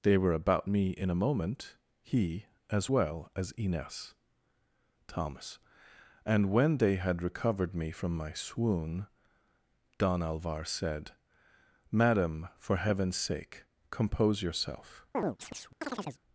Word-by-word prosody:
They 100 -1 +8
were 95 -2 +4
about 80 +3 +2
me 100 -1 +2
in 95 +1 -2
a 90 - +1
moment, 105 - -1 0.2
he 100 -6 0 0.2
as 100 0 0
well 85 - +1
as 95 -2 -4
Ines; 90 - -4 0.9
thomas - - -6 0.7
and 105 -2 +4
when 140 +7 +5
they 100 -3 +5
had 90 -2 -1
recovered 95 0 0
me 80 -2 -4
from 85 0 -3
my 75 -1 -6
swoon, 95 -4 -1 0.9
Don 90 -2 +3
Alvar 80 -1 -4
said, 75 -3 -3 0.8
Madam, 95 -8 +4
for 100 - 0
heaven's 95 -1 +1
sake, - - -3 0.3
compose 105 -1 +2
yourself. 85 -4 -4
95 Hz, 115 wpm, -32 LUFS, 85-105 Hz, 0.9 s, They